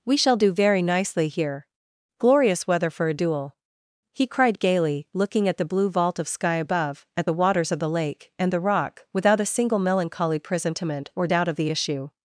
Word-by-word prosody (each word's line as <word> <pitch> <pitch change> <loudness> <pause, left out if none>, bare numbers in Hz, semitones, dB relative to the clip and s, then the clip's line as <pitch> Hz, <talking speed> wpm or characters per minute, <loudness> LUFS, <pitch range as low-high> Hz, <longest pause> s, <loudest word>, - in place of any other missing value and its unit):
"We 265 +4 +2
shall 270 -4 +5
do 210 -3 +4
very 205 0 +3
nicely 175 -2 0
here; 145 -2 -5 0.5
glorious 245 -7 +4
weather 175 -2 +1
for 165 +1 -3
a 160 - 0
duel!" 145 -4 -3 0.6
he 270 -1 0
cried 240 -5 +2
gaily, 165 -7 +1
looking 200 +2 0
at 180 -3 0
the 180 - -1
blue 190 +5 0
vault 175 -1 0
of 165 - -4
sky 170 +1 -1
above, 160 -3 -3
at 170 +1 -3
the 170 - 0
waters 180 -1 +1
of 170 - -1
the 160 -1 -2
lake, 155 -3 -4
and 185 0 +1
the 175 - 0
rock, 200 0 -1
without 205 +2 +4
a - - 0
single 235 +1 +1
melancholy 175 -4 -1
presentiment 165 -3 -4
or 180 - -1
doubt 175 0 +1
of 165 - -3
the 155 -1 -1
issue. 145 -2 -3
175 Hz, 200 wpm, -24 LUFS, 160-195 Hz, 0.6 s, shall